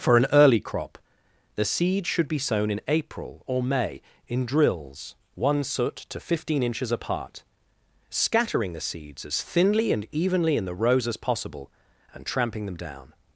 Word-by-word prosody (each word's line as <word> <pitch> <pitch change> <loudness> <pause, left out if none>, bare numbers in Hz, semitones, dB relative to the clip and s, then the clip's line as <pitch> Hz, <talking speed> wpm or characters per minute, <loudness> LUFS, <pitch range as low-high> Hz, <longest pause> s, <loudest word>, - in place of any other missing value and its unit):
For 120 - +6
an 120 - +6
early 145 -6 +9
crop, - - -7 0.6
the 105 - +1
seed 180 - +1
should 170 -4 +1
be 150 0 -2
sown 105 -5 0
in 105 - -3
April 155 +2 -3
or 130 -1 -1
May 125 - -1 0.3
in 125 +1 -2
drills, 85 - 0 0.2
one 145 +3 +1
soot - - -1
to - - -7
fifteen 155 -4 -1
inches 120 0 -2
apart, 120 - -4 0.7
scattering 215 - +1
the 80 - -9
seeds 75 -4 -7
as 75 - -1
thinly 205 +6 +3
and 105 0 -1
evenly 170 -1 +1
in 100 - -2
the 90 - -5
rows 120 +5 +2
as 115 -2 -2
possible 70 -2 -4 0.5
and - - -14
tramping 115 -4 -2
them 95 -3 -7
down. 70 -6 -11
125 Hz, 165 wpm, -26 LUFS, 105-150 Hz, 0.7 s, early